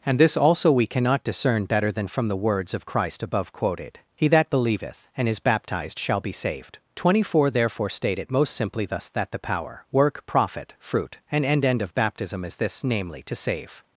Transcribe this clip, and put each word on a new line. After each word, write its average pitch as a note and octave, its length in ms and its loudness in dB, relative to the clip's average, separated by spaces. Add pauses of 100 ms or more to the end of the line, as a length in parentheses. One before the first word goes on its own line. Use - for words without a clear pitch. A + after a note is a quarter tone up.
And C3 140 2
this D#3 180 6
also D#3 340 4
we B2 160 4
cannot B2+ 360 0
discern A2 420 0
better G#2+ 260 0
than G2+ 160 -4
from A#2 200 -2
the G2 140 -2
words G2 320 0
of - 140 -8
Christ F#2+ 340 -2
above G#2 300 -4
quoted: F2 480 -6 (160)
He D#3 140 2
that D#3+ 200 4
believeth A#2 680 -2
and B2 140 0
is A2 80 0
baptized G#2 640 -2
shall G#2 200 -2
be F#2+ 120 -6
saved. - 480 -8 (160)
Twenty G3+ 340 2
four C#3+ 220 4
Therefore A#2 380 0
state G2 280 -2
it F#2 140 -8
most C3+ 240 0
simply G#2+ 320 -2
thus, - 220 -6
that G#2 200 -4
the - 100 -8
power, F#2+ 520 -6
work, C#3 340 2
profit, - 540 -2
fruit, - 400 -4 (120)
and D3 140 0
end C#3+ 180 2
end B2+ 200 2
of F#2 100 -8
Baptism G#2 500 -2
is F2 120 -8
this, - 280 -4
namely, F#2+ 380 -4
to - 140 -8
save. - 480 -6 (160)